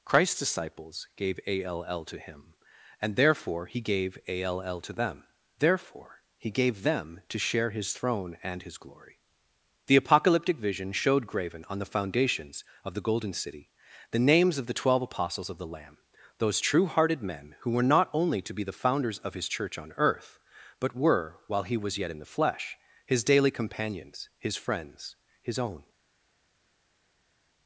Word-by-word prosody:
Christ's - - +5
disciples 80 0 -4
gave 95 -2 -3
ALL 90 -3 -4
to - - -10
him, 80 +1 -18 0.4
and 105 -1 -2
therefore 130 - +3
he 120 +2 -5
gave 95 -4 -1
ALL 90 -1 -3
to - - -9
them. - - -3 0.3
Therefore 180 +4 0
he 115 - -6
gave 125 -4 +1
them 85 +4 -1
to 110 - -4
share 115 +3 +1
his 105 -2 -3
throne 100 -10 -3
and 90 -1 -6
his - - -12
glory. - - -21 0.7
The 135 - +9
Apocalyptic 165 +5 +5
vision 95 - -3
showed 135 +5 +3
graven 85 -4 -5
on 100 0 -5
the 100 - -4
foundations 100 - 0 0.2
of - - -7
the - - -5
golden 110 -4 -1
city 75 -3 -7 0.4
the 115 - +1
names 160 +4 +6
of 125 - -6
the 120 - -2
twelve 130 -1 +3
Apostles 95 -6 -4
of 90 - -9
the 90 - -8
Lamb, 75 -2 -14 0.4
those 110 -2 +2
true 190 - +5
hearted 160 -4 +2
men 75 -6 -9
who 120 - -2
were 120 +1 +2
not 150 +8 +6
only 165 - +2
to - - -9
be 105 - -3
the 95 - -6
founders 125 -3 0
of - - -7
his - - -3
church - - -4
on - - -12
earth, - - +1 0.4
but 130 -1 -2
were, 90 - +2
while 100 -1 -1
he 120 - -2
was 100 -3 -2
yet 85 -4 -3
in 75 - -11
the 75 - -14
flesh, - - -1 0.3
his 125 -4 +2
daily 140 -1 +6
companions, 110 -5 -6
his - - -3
friends, - - -6 0.2
"his - - -5
own." - - -4
105 Hz, 170 wpm, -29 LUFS, 90-130 Hz, 0.7 s, The